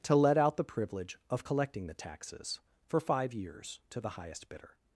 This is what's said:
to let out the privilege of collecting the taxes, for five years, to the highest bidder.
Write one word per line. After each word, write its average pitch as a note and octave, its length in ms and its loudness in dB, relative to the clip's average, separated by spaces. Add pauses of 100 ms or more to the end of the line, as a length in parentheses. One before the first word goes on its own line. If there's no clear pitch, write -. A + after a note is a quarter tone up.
to D3+ 120 4
let C#3+ 220 8
out D3+ 200 4
the D#3+ 60 0
privilege G2+ 540 -4 (120)
of B2 160 -2
collecting C#3 440 -2
the D#2 60 -10
taxes, - 680 -12 (260)
for D#3+ 140 4
five C3 320 2
years, F#2 560 -8
to A#2+ 120 -6
the G#2 100 -4
highest E2+ 380 -12
bidder. - 280 -16 (180)